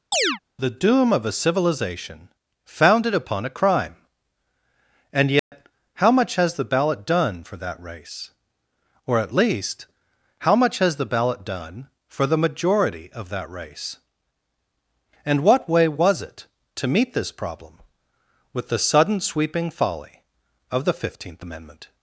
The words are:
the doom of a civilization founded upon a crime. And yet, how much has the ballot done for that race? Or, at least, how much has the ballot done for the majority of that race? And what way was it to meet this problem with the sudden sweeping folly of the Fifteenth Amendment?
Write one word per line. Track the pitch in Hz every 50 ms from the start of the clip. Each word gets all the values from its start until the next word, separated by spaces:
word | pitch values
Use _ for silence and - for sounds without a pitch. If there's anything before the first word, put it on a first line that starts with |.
| _ _ - 640 - 339 262 202 _ _ _ -
the | 131 127
doom | 113 - - 208 247 269 262 240
of | 202 131 107
a | 110
civilization | - - - 165 170 190 175 175 160 135 117 92 87 85 - - - 76 87 - _ _ _ _ _ _ _
founded | - - - 156 175 214 233 220 233 202
upon | 180 - - 107 98 107
a | 131 -
crime. | - 190 196 185 135 95 80 85 _ _ _ _ _ _ _ _ _ _ _ _ _ _ _ _ _ _ _ _ _ _ _
And | - 139 139 135
yet, | 139 143 - _ - - _ _ _ _ _ _ _
how | - 185 220
much | 254 254 240 - -
has | - 180 165 170
the | - 127
ballot | 101 131 131 143 156 151 95 101
done | - 165 180 160 113 92 85
for | 82 - -
that | 87 - 92 82 -
race? | 90 85 85 80 71 - - - - - _ _ _ _ _ _ _ _ _ _ _ _ _ _ _
Or, | - 123 113
at | 107 90 113
least, | 160 233 233 151 101 95 - - - - _ _ _ _ _ _ _ _ _ _ _
how | - 160 190
much | 233 254 240 247 -
has | 185 180 151
the | 139 135
ballot | 104 123 117 120 123 120 - 95
done | 107 95 90 82 80 85 113 135 _ _ _ _
for | _ - - 139
the | 135 160
majority | 156 160 156 135 - - 180 202 214 185 117 87 80 82 - -
of | 120 104 87
that | 101 95 85 76
race? | 90 90 82 - - - - - - _ _ _ _ _ _ _ _ _ _ _ _ _ _ _ _ _ _ _ _ _ _ _ _ _ _
And | 147 147 143 147
what | 190 240 262 - -
way | 165 170 165
was | 160 147 139 170 196 190 127
it | 98 - _ - - _ _ _ _ _ _
to | - -
meet | 127 143 202 254 247 -
this | - 95 -
problem | - - - 87 82 - 80 76 - _ - _ _ _ _ _ _ _ _ _ _ _ _ _
with | _ 127 - -
the | 120 107
sudden | - - - 151 156 180 214 190
sweeping | - - - 156 151 151 - 170 170 165
folly | - - 117 101 85 78 73 - _ _ _ _ _ _ _ _ _ _ _ _
of | 123 131 143
the | 180 -
Fifteenth | - - 92 - _ - 92 80 -
Amendment? | - 87 82 82 80 76 78 _ - _ _ _